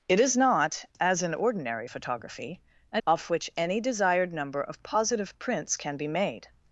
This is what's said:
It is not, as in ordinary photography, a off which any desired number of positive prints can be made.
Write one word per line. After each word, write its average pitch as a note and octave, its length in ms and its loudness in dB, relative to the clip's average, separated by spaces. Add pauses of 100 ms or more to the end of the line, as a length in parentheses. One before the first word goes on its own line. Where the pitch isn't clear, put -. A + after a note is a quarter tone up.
It F#3 100 6
is B3 160 4
not, A3+ 480 4 (160)
as F3+ 240 4
in E3+ 100 0
ordinary D3 540 -2
photography, B2 760 -8 (320)
a A3 140 0
off E3 240 2
which E3 260 -2
any F3 240 0
desired F#3 540 2
number C#3+ 260 -4
of - 220 -8
positive A3 560 -2
prints - 380 -4
can C#3+ 200 -6
be D3 120 -6
made. D#3 400 -4 (240)